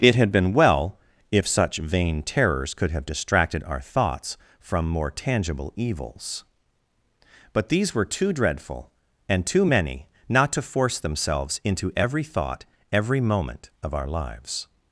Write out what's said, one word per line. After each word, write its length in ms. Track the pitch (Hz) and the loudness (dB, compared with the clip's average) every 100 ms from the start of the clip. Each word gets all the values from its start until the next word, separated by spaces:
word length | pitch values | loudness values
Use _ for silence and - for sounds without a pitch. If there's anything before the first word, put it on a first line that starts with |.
It 140 | 123 | 8
had 160 | 123 110 | 8 4
been 200 | 98 92 | 4 4
well, 460 | 117 151 71 87 - _ _ _ | 6 6 6 0 -8 _ _ _
if 160 | 104 - | 0 2
such 300 | - 87 - | 2 0 0
vain 460 | 80 92 85 78 | -2 0 2 0
terrors 500 | - - 113 67 67 | -2 0 0 0 -6
could 160 | - 92 | -4 -2
have 160 | 80 | -2
distracted 580 | 67 76 - 95 82 - | -6 -8 0 0 2 -4
our 160 | - 65 | -6 -10
thoughts 560 | - 135 101 65 - - _ _ | -4 0 0 -2 -10 -14 _ _
from 300 | - 87 82 | -4 -2 0
more 220 | 82 73 | -2 -4
tangible 600 | - - 120 87 71 69 | -4 -2 -2 -2 -6 -8
evils. 680 | - 120 82 58 - - - _ _ _ _ _ _ _ _ _ - - | -6 -6 -4 -10 -12 -12 -12 _ _ _ _ _ _ _ _ _ -20 -4
But 160 | 110 107 | -4 0
these 240 | 170 202 | 0 0
were 100 | 120 | -2
too 300 | 98 - 196 | -2 0 -2
dreadful 560 | 151 104 69 - 64 - _ _ _ - | 2 0 0 -10 -14 -14 _ _ _ -2
and 180 | 92 87 | -2 2
too 200 | 185 | 2
many 440 | 190 123 76 67 - _ - | 4 2 0 -6 -14 _ 0
not 240 | 120 139 | 2 2
to 100 | - | -2
force 380 | - 135 127 - | -4 -2 -2 -2
themselves 600 | 78 76 - 73 69 - | -6 -4 -2 -2 -4 -4
into 280 | 104 95 92 - | -4 -2 -2 0
every 260 | 110 151 | 0 -2
thought, 420 | 147 - 69 64 - _ _ | -4 -4 -4 -8 -14 _ _
every 280 | 104 107 135 | -2 0 0
moment, 520 | 117 104 67 60 - _ | 2 0 -2 -8 -18 _
of 100 | 76 | -6
our 140 | 73 69 | -6 -4
lives. 600 | 80 67 55 64 - - _ _ | -4 -6 -10 -10 -10 -12 _ _